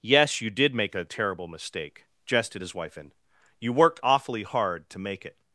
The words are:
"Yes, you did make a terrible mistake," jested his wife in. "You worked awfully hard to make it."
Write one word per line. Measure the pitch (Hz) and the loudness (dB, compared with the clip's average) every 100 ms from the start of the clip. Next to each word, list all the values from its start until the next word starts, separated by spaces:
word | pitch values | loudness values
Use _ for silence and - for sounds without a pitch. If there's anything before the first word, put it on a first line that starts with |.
"Yes, | 113 139 147 - | 6 6 6 0
you | 110 | -6
did | 104 143 | 0 0
make | 120 101 | 2 -2
a | 95 | -4
terrible | 82 - 101 92 85 | -8 -4 -4 -4 -10
mistake," | 82 - 90 73 _ _ _ - | -12 -10 -10 -10 _ _ _ 0
jested | 123 107 98 | 0 0 -8
his | 90 | -10
wife | 92 80 - | -8 -10 -12
in. | 71 _ _ _ _ _ | -20 _ _ _ _ _
"You | 117 | -4
worked | 123 165 - | 4 4 4
awfully | 123 135 - 117 | 2 2 2 -8
hard | 98 123 98 85 78 | -4 -2 0 -2 _
to | - | -10
make | 98 98 | -8 -8
it." | 85 _ _ | -12 _ _